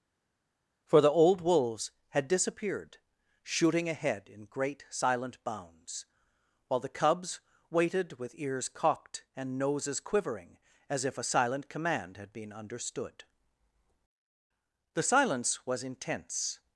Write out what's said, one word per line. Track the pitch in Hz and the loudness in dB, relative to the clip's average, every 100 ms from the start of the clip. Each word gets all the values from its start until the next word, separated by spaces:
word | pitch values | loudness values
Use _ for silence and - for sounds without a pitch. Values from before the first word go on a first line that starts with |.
| _ _ _ _ _ _ _ _ | _ _ _ _ _ _ _ _
For | _ 151 | _ 8
the | 147 | 8
old | 160 165 190 | 8 6 6
wolves | 165 170 123 110 - _ _ | 4 4 4 -4 -10 _ _
had | 147 135 | -2 0
disappeared, | 185 226 - 208 127 78 - _ _ _ _ | 0 -2 -4 -6 -6 -8 -20 _ _ _ _
shooting | - - 165 165 170 | -8 2 2 2 -2
ahead | 151 151 101 - | -2 -2 -2 -8
in | 104 | -20
great, | 107 135 135 139 - | -12 -4 -4 -4 -12
silent | - 131 123 127 - | 0 2 2 -2 -8
bounds, | - 107 85 82 85 - - _ _ _ _ _ _ | -8 -8 -10 _ -14 -14 -14 _ _ _ _ _ _
while | 127 | -2
the | 127 | -2
cubs | - 156 175 185 - _ _ _ | 0 2 2 -4 -12 _ _ _
waited | 165 170 185 175 131 | 0 2 0 -4 -8
with | 123 | -12
ears | - 143 131 - | -8 -6 -4 -6
cocked | - 160 131 - - _ - | 0 0 0 -6 -16 _ -10
and | 131 131 | -8 -2
noses | 139 147 143 135 | -2 -2 -4 -8
quivering, | - 208 170 107 87 - _ _ _ | -2 -2 -2 -8 -12 -20 _ _ _
as | 139 | -2
if | 131 123 | -2 -4
a | |
silent | 117 139 120 135 139 | 0 2 2 -2 -6
command | 156 170 143 90 95 | -6 -2 -2 -6 -14
had | 101 | -14
been | 113 107 | -14 -14
understood. | 104 107 117 - - 95 - - _ _ _ _ _ _ _ _ _ _ _ _ _ _ _ _ | -14 -12 -10 -10 -8 -10 -12 -20 _ _ _ _ _ _ _ _ _ _ _ _ _ _ _ _
The | - | -4
silence | 156 262 254 127 120 - - | 2 4 4 0 -2 -4 -4
was | 123 | -6
intense | 131 127 - 120 - - - - _ | -6 -10 -6 -6 -6 -8 -8 -10 _